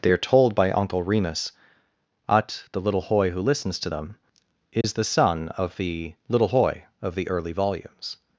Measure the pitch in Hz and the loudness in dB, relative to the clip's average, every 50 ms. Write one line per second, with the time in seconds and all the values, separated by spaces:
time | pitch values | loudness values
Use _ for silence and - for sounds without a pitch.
0 | - 95 92 - - - - 131 131 120 104 101 95 95 - 98 101 95 90 92 | 4 4 2 2 2 4 6 6 6 6 4 2 2 2 2 0 0 0 -2 -2
1 | 85 92 104 110 95 82 82 - - - _ _ _ _ _ _ _ _ _ _ | 0 0 0 0 0 -2 -4 -6 -10 -10 _ _ _ _ _ _ _ _ _ _
2 | _ _ _ _ _ - 104 110 107 - - - - _ - 98 92 104 98 95 | _ _ _ _ _ 2 2 2 2 0 -14 -16 -16 _ -8 -2 -2 0 0 0
3 | 87 - 107 104 95 90 87 92 95 127 147 - - 95 90 - - 85 78 76 | 0 2 2 2 2 2 0 0 0 0 0 0 -2 -6 -6 -4 -6 -6 -6 -6
4 | 76 85 107 _ _ _ _ _ _ _ _ _ _ _ _ 113 113 104 - 117 | -8 -10 -14 _ _ _ _ _ _ _ _ _ _ _ _ -2 -2 0 -2 -2
5 | 110 - - 160 139 95 85 80 80 80 - - 95 90 - - 95 90 85 82 | -2 0 2 4 4 4 2 0 -4 -6 -4 -4 -4 -4 -4 -4 -4 -4 -4 -6
6 | 82 85 - _ _ - 117 117 113 95 123 131 110 78 - - - _ _ _ | -8 -10 -12 _ _ -2 2 2 2 4 4 2 2 2 0 -4 -14 _ _ _
7 | - 95 85 95 90 - 92 87 82 85 82 92 98 101 98 82 - - _ _ | -8 -6 -4 -4 -4 -2 -2 -4 -4 -4 -2 0 0 0 -2 -4 -10 -16 _ _
8 | - - - _ _ _ _ | -16 -16 -16 _ _ _ _